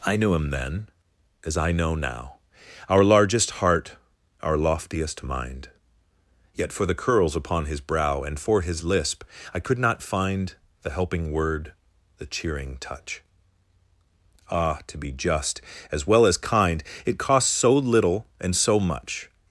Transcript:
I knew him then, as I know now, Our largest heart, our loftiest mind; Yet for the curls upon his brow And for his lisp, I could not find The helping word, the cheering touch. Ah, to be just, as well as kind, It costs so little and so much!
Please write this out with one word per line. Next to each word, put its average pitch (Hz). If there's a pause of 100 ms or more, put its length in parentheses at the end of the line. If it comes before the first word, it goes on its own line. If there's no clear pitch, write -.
I 101
knew 107
him 78
then, 69 (560)
as 80
I 82
know 82
now, 65 (520)
Our 98
largest 104 (100)
heart, 87 (460)
our 78
loftiest 80
mind; 64 (840)
Yet 87
for 101
the 90
curls 92
upon 82
his 73
brow 73
And 73
for 107
his 82
lisp, 85 (300)
I 90
could 127
not 123
find 95 (260)
The -
helping 82
word, 78 (440)
the -
cheering 69
touch. - (1300)
Ah, 82
to -
be 73
just, 76 (300)
as 76
well 113
as 90
kind, 90 (220)
It 110
costs 135
so -
little 117 (140)
and 90
so 107
much! - (220)